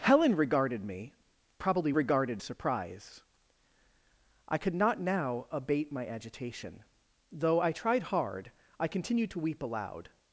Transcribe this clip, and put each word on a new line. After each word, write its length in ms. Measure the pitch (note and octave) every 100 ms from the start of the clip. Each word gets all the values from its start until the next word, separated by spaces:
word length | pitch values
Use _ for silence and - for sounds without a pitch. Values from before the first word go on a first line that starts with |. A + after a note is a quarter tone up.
Helen 340 | - C#4+ D#4+
regarded 480 | E3+ C#3+ C#3+ C3+ A#2
me, 300 | G2+ F#2 A#2 _ _ _ _ _
probably 340 | F#3+ F#3 D#3
regarded 480 | C#3+ C3+ C#3 B2+ A2
surprise: 800 | - - D#3 A#2+ F2+ F#2 - - _ _ _ _ _ _ _ _ _ _ _ _ -
I 100 | D#3+
could 160 | F#3+
not 260 | E3+ G#3 -
now 460 | F#3 F#3+ C3+ A#2+ B2+
abate 400 | D3 C3 C#3+ D3+
my 160 | C3+ A#2+
agitation, 760 | A2+ A2 - B2 - F2+ F2+ - _ _ _ _
though 280 | D#3 D#3+ E3
I 120 | E3+
tried 300 | D#3+ A3+ B3
hard; 480 | E3+ F#3 A2+ G2 F#2+ _ _ _
I 80 | D#3+
continued 420 | F#3+ - A#3 A3+
to 100 | F3+
weep 220 | D#3+ D3
aloud. 480 | B2 A2+ G2 E2+ - _ _